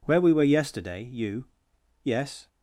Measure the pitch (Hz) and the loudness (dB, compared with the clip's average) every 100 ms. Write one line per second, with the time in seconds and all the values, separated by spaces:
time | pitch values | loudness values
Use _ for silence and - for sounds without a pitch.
0 | - 165 175 156 143 147 143 - 90 90 | 2 2 4 4 4 2 0 -8 -10 -10
1 | 120 123 107 110 - _ _ _ _ _ | -10 -6 -4 -6 -10 _ _ _ _ _
2 | 135 117 139 - - _ | -4 -2 -4 -12 -20 _